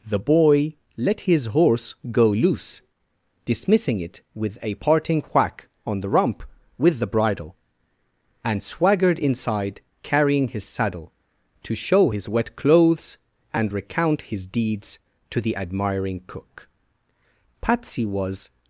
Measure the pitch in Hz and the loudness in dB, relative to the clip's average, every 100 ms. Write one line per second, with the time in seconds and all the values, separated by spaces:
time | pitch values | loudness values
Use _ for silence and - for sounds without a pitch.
0 | 107 107 104 160 156 147 151 - _ - | -4 -4 2 4 6 4 2 -6 _ -4
1 | 131 214 - 160 117 120 165 117 - - | -2 -2 0 0 2 2 4 2 -2 -10
2 | 127 117 113 104 175 147 - - _ _ | -2 2 4 4 2 0 -6 -10 _ _
3 | _ _ _ _ - 117 - 220 - 107 | _ _ _ _ -4 -2 2 2 2 -2
4 | 85 - _ 107 107 104 113 101 - 156 | -6 -12 _ -6 -6 -6 -8 -4 2 2
5 | 156 160 - 143 107 - - _ - 98 | 2 -2 2 0 0 -4 -20 _ -4 -4
6 | 98 147 151 - - - _ - 156 131 | 2 2 2 -4 -12 -20 _ 0 2 2
7 | 101 110 107 98 82 - _ _ _ _ | -2 0 0 -2 -8 -16 _ _ _ _
8 | _ _ _ _ 113 104 - - 185 202 | _ _ _ _ -4 -2 -4 0 2 4
9 | 180 170 139 127 - 107 101 - _ _ | 2 2 -2 -2 -2 -2 -4 -8 _ _
10 | - 147 147 143 131 110 - - 110 90 | -2 0 2 2 0 -4 -6 -2 -2 -4
11 | 78 _ _ _ _ _ - 107 - 196 | -14 _ _ _ _ _ -8 -6 2 2
12 | 160 104 98 113 113 - 139 165 165 160 | 2 0 -2 -2 -4 -2 4 6 4 2
13 | - - _ _ _ 110 107 101 - - | -6 -10 _ _ _ -4 -2 -4 -4 -2
14 | 165 151 - 104 92 120 110 107 - - | 0 -2 -4 -8 -4 -4 -2 -2 -4 -6
15 | _ _ _ 120 107 98 92 95 98 98 | _ _ _ -4 -2 -4 -6 -4 -2 -2
16 | 95 90 - - _ - - _ _ _ | -4 -6 -10 -18 _ -20 -20 _ _ _
17 | _ _ _ _ _ _ - 240 - - | _ _ _ _ _ _ -2 -2 -2 -4
18 | 110 98 95 98 - _ | -2 -2 -2 -4 -8 _